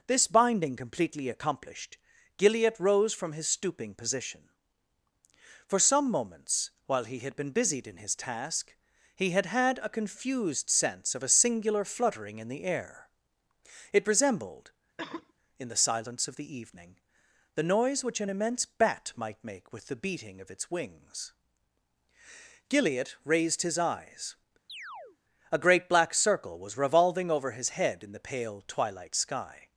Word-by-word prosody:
This 255 +1 +5
binding 220 - +4
completely 135 +2 -4
accomplished, - - -7 0.4
Gilliatt 225 +3 +4
rose 200 +3 +3
from 180 -7 -7
his 160 +1 -6
stooping 120 - -2
position. 120 +3 -5 1.2
For 195 - 0
some 275 +6 +6
moments, 90 - -2
while 130 -3 -1
he 130 +3 -10
had 135 +2 -9
been 145 -1 -7
busied 150 - 0
in 105 - -16
his 105 -2 -3
task, - - -5 0.4
he 190 0 0
had 195 +2 +1
had 255 +5 +1
a 215 - -6
confused 220 - -4
sense 95 +2 +2
of 130 - -9
a 135 - -5
singular 220 - +5
fluttering 110 - -3
in 110 - -12
the 130 +4 -10
air. 165 - -6 0.8
It 205 0 +4
resembled, 220 - +1 0.9
in 130 -3 -11
the 115 - -11
silence 115 +3 +2
of 145 - -14
the 145 -2 -11
evening, 90 -6 -17 0.6
the 155 - -1
noise 240 - +1
which 230 -2 -3
an 200 -1 -3
immense 225 +4 -1
bat 225 -2 0
might 110 -3 -9
make 100 -5 -15
with 115 -4 -15
the - - -8
beating 110 - -8
of 95 - -18
its 95 - -8
wings. 85 - -9 1.4
Gilliatt 280 - +1
raised 165 +3 +2
his 170 -1 -1
eyes. 170 - -4 1.2
A 160 - +1
great 180 +2 +5
black 165 -2 +4
circle 190 - +2
was 100 +5 -12
revolving 175 +5 +3
over 140 -4 -1
his 120 0 -3
head - - -2
in 105 -1 -16
the 105 - -14
pale 115 -7 -8
twilight - - -5
sky. - - -3
165 Hz, 150 wpm, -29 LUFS, -, 1.4 s, some